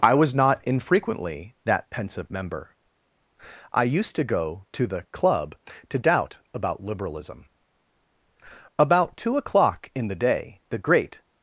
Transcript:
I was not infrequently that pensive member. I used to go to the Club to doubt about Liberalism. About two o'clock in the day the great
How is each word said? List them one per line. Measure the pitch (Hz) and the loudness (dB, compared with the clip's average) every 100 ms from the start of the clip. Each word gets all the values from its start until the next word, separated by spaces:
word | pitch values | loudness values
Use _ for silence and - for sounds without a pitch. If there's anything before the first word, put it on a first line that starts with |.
I | 113 | 6
was | 139 156 | 6 4
not | 135 135 135 | 4 4 2
infrequently | - 131 - 185 - - 87 76 101 _ | 0 -2 2 0 0 -6 -6 -8 -14 _
that | - 95 - | 0 0 -2
pensive | - 101 - 85 | -10 -8 -8 -8
member. | 95 92 80 - _ _ _ _ _ _ _ - - - | -8 -6 -10 -12 _ _ _ _ _ _ _ -20 -20 -4
I | - | 0
used | 123 156 220 | 2 0 0
to | - | -2
go | 127 98 80 90 - | 0 0 -2 -6 -12
to | - 117 | -4 -2
the | 90 - | -4 -8
Club | - 185 104 76 - - - _ | 0 2 2 -4 -12 -20 -20 _
to | 131 | 0
doubt | 156 160 76 - _ | 2 2 -2 -10 _
about | - 95 82 | -4 -4 -4
Liberalism. | 98 101 95 76 - 62 67 _ _ _ _ _ _ _ _ _ - - - - | -8 -6 -6 -8 -12 -16 -20 _ _ _ _ _ _ _ _ _ -20 -20 -12 0
About | 143 170 160 - | 4 4 2 -4
two | 233 | -2
o'clock | 277 - 202 135 92 - | -2 2 2 2 0 -12
in | 131 110 | -6 -6
the | |
day | 92 123 90 65 - _ | 0 0 0 -4 -20 _
the | 113 | -6
great | 143 160 78 - _ _ | 2 2 2 -12 _ _